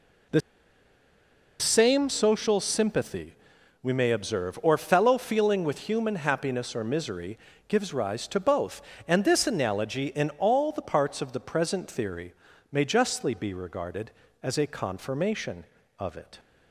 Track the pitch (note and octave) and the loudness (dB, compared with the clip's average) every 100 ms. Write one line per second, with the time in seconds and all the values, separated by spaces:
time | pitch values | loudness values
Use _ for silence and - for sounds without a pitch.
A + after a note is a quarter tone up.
0 | _ _ _ D#3 - _ _ _ _ _ | _ _ _ 0 0 _ _ _ _ _
1 | _ _ _ _ _ - - - A#3 C#4 | _ _ _ _ _ -6 2 6 6 6
2 | C#4 - G#3+ A3 - G3+ - - G#3+ D3+ | 2 2 2 2 2 0 0 0 0 0
3 | - - D#2+ - _ _ _ _ B2 C3 | -4 -8 -10 -18 _ _ _ _ -2 2
4 | A#2+ A2+ F#2+ G#2 F2+ - E3 D#3 - F3+ | 2 2 0 -2 -2 0 2 2 4 4
5 | A3+ B3+ - A3 G#3 G3+ D#3+ C3 - A3 | 6 2 0 0 2 2 0 -4 -4 -2
6 | A3 G3+ D3 C3+ C3+ B2 B2 A#2+ A2 D3+ | -2 0 0 0 0 -4 -4 -6 -2 -2
7 | C#3 F2+ F2 A2 - - _ G#3 F#3+ C3+ | -4 -8 -8 -12 -18 -20 _ -2 0 -2
8 | G2+ A#2 - G3+ F#3+ C#4+ G2 - - - | -2 -4 -4 0 2 2 0 -8 -18 -18
9 | - F3 G#3 F4 - F#3+ A#2+ G2+ A2+ C3 | 0 2 4 2 2 2 2 2 -2 -2
10 | C#3 D3 D3 - G3+ C4 D4+ D4+ - D3+ | -4 -2 -2 0 2 2 0 -4 0 0
11 | C#3 - C#3 B2 - D#3+ E3 F#3+ D#3+ - | 0 -2 -6 -6 -4 -2 0 -2 -4 -4
12 | G#2 E2+ F2 _ _ - _ C#3+ C#3 A3 | -4 -6 -12 _ _ -20 _ -2 2 2
13 | B3 - D#3 A2+ G#2+ F#2 F2+ F#2+ F2 F2+ | 2 0 -4 -2 -4 -6 -6 -6 -6 -6
14 | A2 _ _ _ - - D3 - G2 F#2+ | -8 _ _ _ -4 -2 -2 -2 -6 -6
15 | - C3+ F#3+ G#3+ - F2 E2 _ _ _ | -6 -2 -2 -2 -6 -10 -14 _ _ _
16 | F#2+ E2 D2+ - _ _ _ | -8 -8 -18 -20 _ _ _